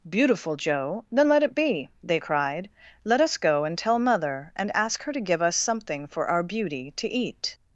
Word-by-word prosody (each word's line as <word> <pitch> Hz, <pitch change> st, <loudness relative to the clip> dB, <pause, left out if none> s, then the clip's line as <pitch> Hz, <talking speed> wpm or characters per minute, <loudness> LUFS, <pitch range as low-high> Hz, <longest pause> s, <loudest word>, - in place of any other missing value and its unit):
"'Beautiful 215 Hz, -, +2 dB
Joe,' 145 Hz, +6 st, -2 dB
then 290 Hz, +4 st, +5 dB
let 295 Hz, 0 st, +6 dB
it 295 Hz, -, +1 dB
be!" 300 Hz, -5 st, 0 dB, 0.2 s
they 170 Hz, -2 st, +1 dB
cried. 150 Hz, +6 st, -2 dB, 0.3 s
"Let 235 Hz, +6 st, +3 dB
us 320 Hz, 0 st, +3 dB
go 150 Hz, -2 st, +2 dB
and 160 Hz, +2 st, -4 dB
tell 230 Hz, +5 st, +2 dB
mother, 160 Hz, -, 0 dB
and 195 Hz, +1 st, -3 dB
ask 220 Hz, +1 st, +1 dB
her 295 Hz, -, -5 dB
to 280 Hz, -, -4 dB
give 175 Hz, -5 st, 0 dB
us 170 Hz, 0 st, +3 dB
something 195 Hz, -12 st, -1 dB
for 155 Hz, +1 st, -4 dB
our 175 Hz, 0 st, +2 dB
beauty 175 Hz, -, -5 dB
to 225 Hz, -, -3 dB
eat." 250 Hz, -, -3 dB
190 Hz, 200 wpm, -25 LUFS, 155-235 Hz, 0.3 s, let